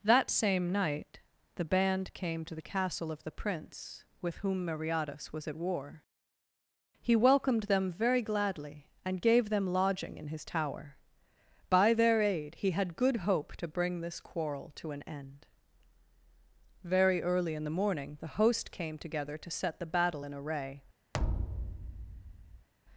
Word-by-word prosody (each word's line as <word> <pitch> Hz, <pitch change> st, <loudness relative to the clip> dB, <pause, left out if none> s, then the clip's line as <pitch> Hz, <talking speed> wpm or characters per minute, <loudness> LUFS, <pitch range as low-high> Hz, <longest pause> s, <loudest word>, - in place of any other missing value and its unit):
That 235 Hz, +5 st, +6 dB
same 185 Hz, -4 st, +3 dB
night 185 Hz, -7 st, -1 dB, 0.4 s
the 175 Hz, -, -2 dB
band 190 Hz, +2 st, +2 dB
came 165 Hz, -3 st, -3 dB
to 160 Hz, -, -9 dB
the 160 Hz, -, -8 dB
castle 180 Hz, -3 st, -2 dB
of 155 Hz, -, -10 dB
the 155 Hz, -, -6 dB
prince 180 Hz, -7 st, -6 dB, 0.2 s
with 175 Hz, -2 st, -3 dB
whom 190 Hz, -2 st, -1 dB
Meriadus 160 Hz, -3 st, -3 dB
was 155 Hz, -1 st, -6 dB
at 155 Hz, 0 st, -5 dB
war. 160 Hz, -4 st, -4 dB, 1.0 s
He 235 Hz, -1 st, +5 dB
welcomed 255 Hz, -1 st, +5 dB
them 190 Hz, -2 st, +2 dB
very 240 Hz, +7 st, +3 dB
gladly, 185 Hz, -9 st, -3 dB, 0.2 s
and 185 Hz, -1 st, -2 dB
gave 230 Hz, -1 st, +6 dB
them 200 Hz, -4 st, +1 dB
lodging 190 Hz, +1 st, 0 dB
in 150 Hz, -, -9 dB
his 155 Hz, 0 st, -7 dB
tower. 145 Hz, -3 st, -4 dB, 0.7 s
By 195 Hz, +5 st, +7 dB
their 230 Hz, -1 st, +5 dB
aid 170 Hz, -7 st, 0 dB
he 195 Hz, -2 st, +1 dB
had 175 Hz, -2 st, -2 dB
good 255 Hz, -1 st, +3 dB
hope 185 Hz, -5 st, 0 dB
to 170 Hz, -, -5 dB
bring 175 Hz, +1 st, -1 dB
this 170 Hz, 0 st, -6 dB
quarrel 150 Hz, -3 st, -5 dB
to 155 Hz, -, -7 dB
an 145 Hz, 0 st, -7 dB
end. 140 Hz, -2 st, -11 dB, 1.4 s
Very 185 Hz, 0 st, +4 dB
early 180 Hz, -2 st, +1 dB
in 155 Hz, 0 st, -5 dB
the 150 Hz, -, -3 dB
morning 155 Hz, -5 st, -1 dB
the 160 Hz, -, -9 dB
host 225 Hz, +2 st, +3 dB
came 160 Hz, -3 st, -6 dB
together 150 Hz, -1 st, -5 dB
to 170 Hz, -, -13 dB
set 175 Hz, 0 st, -3 dB
the 175 Hz, -, -4 dB
battle 170 Hz, -3 st, +1 dB
in 145 Hz, 0 st, -8 dB
array. 140 Hz, -1 st, -5 dB
175 Hz, 155 wpm, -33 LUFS, 155-195 Hz, 1.4 s, By